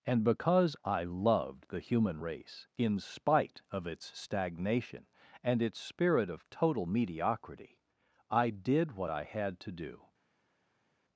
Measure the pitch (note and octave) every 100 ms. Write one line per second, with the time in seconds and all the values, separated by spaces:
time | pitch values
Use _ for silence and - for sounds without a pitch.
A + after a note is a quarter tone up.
0 | - A#2+ A2+ G#2+ D#3+ F#3 F3 C#3 - F#2+
1 | F2 F2+ G#2+ G#2 C2+ C2+ - F2+ - A#2
2 | G#2+ D#2+ E2 C#2+ - - - - A#2 G2+
3 | - - - D3+ - - _ G2 E2+ D#2+
4 | - - - G2+ F2+ E2+ F#2+ B2 - -
5 | _ _ - - B2 B2 A2+ - - -
6 | F3 D3 F#2+ E2 _ - E3 B2+ E2+ A2
7 | G#2+ D#2+ F#2 A2+ - E2 - _ _ _
8 | _ _ _ A2+ A#2+ G2+ F#2 D3 E3 G2+
9 | F2 D2+ D2 G#2+ G2+ F2+ - E2+ D2 B1
10 | - _ _ _ _ _ _ _ _ _
11 | _